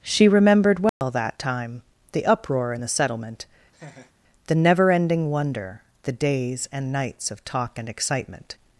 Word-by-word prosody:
She 215 -1 +6
remembered 205 -1 +6
well 180 -11 -1
that 115 -3 -4
time; 120 -2 -6 0.3
the - - -3
uproar 135 - +1
in 120 - -8
the 120 - -8
settlement, 115 -3 -3 1.0
the 160 - +1
never 180 +3 +5
ending 170 -3 +1
wonder, 120 -9 -5 0.2
the 140 - -5
days 130 -2 -3
and 135 -1 -6
nights 135 -6 -4
of 110 0 -14
talk 125 -2 -6
and 115 0 -10
excitement. 110 - -5
135 Hz, 150 wpm, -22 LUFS, 120-170 Hz, 1.0 s, She